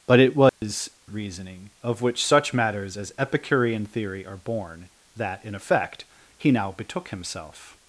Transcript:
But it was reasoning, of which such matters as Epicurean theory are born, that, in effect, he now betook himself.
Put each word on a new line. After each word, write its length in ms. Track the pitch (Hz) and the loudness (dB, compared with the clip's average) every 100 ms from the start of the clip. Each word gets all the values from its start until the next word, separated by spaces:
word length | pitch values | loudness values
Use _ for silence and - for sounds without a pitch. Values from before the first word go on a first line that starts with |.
| - | 6
But 120 | 123 | 8
it 160 | 127 | 8
was 540 | 156 135 _ 107 104 - _ - | 8 6 _ -6 -6 -10 _ -14
reasoning, 580 | 104 101 90 92 92 101 _ | -10 -10 -10 -14 -16 -20 _
of 180 | 120 110 | -4 0
which 240 | 123 120 - | 0 0 4
such 280 | 147 - | 4 4
matters 440 | 127 113 104 98 98 | 0 0 -2 -6 -8
as 140 | 98 - | -10 -4
Epicurean 680 | 135 151 - 139 120 110 104 | -2 -2 0 2 2 0 -4
theory 400 | 117 104 95 92 | -6 -6 -8 -12
are 120 | 98 | -12
born, 520 | - 113 87 82 92 _ _ 110 | -6 -6 -8 -14 -20 _ _ -8
that, 240 | 104 98 | -6 -6
in 100 | 110 | -10
effect, 500 | 101 - 175 92 - - _ _ _ | -12 -2 -2 -2 -12 -20 _ _ _
he 140 | 151 | 2
now 200 | 123 98 | 2 0
betook 380 | 92 107 180 - | -8 -10 -10 -10
himself. 640 | 98 85 92 80 - - - | -12 -10 -12 -14 -20 -20 -20